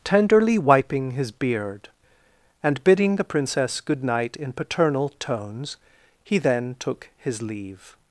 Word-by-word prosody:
Tenderly 215 +3 +5
wiping 135 -5 +3
his 130 -2 -4
beard, 105 -5 -4 0.7
and 145 -3 0
bidding 200 +3 +5
the 200 - 0
princess 135 -6 -2
good 150 -4 -3
night 120 -2 -2
in 145 -5 -9
paternal 145 -2 0
tones, 120 +3 -7 0.5
he 205 - +1
then 125 -6 0
took - - -7
his 130 -6 -6
leave. 100 -4 -11
135 Hz, 135 wpm, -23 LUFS, 120-155 Hz, 0.7 s, Tenderly